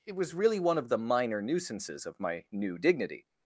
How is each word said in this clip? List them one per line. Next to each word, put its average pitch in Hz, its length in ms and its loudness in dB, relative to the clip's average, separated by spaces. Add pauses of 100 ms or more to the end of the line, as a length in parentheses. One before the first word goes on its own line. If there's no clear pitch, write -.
It 202 120 -10
was 180 180 -2
really 208 260 4
one 170 200 4
of 123 100 -6
the 117 80 4
minor 113 460 2
nuisances 110 640 -4
of 80 120 -12
my 85 320 -2
new 98 280 -2
dignity. 98 480 0 (180)